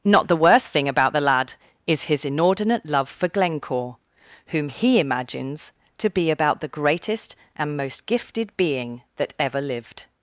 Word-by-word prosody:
Not 205 -1 +6
the 175 - +4
worst 170 +10 +7
thing 145 -2 +1
about 135 0 +3
the 150 - +1
lad 130 -2 +2 0.3
is 160 -3 +1
his 150 -1 -1
inordinate 190 +9 +1
love 140 -3 0
for 180 - -2
Glencore, 150 - -2 0.5
whom 150 -2 -2
he 235 - +3
imagines 130 +1 -3 0.2
to 215 - +1
be 180 -5 +1
about 155 -1 +1
the 155 - -6
greatest 165 +9 -1 0.2
and 150 -1 -3
most 135 -2 -6
gifted 225 -2 -3
being 125 -9 -2 0.2
that - - -3
ever 140 0 0
lived. 125 -5 -8
150 Hz, 165 wpm, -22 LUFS, 135-180 Hz, 0.5 s, worst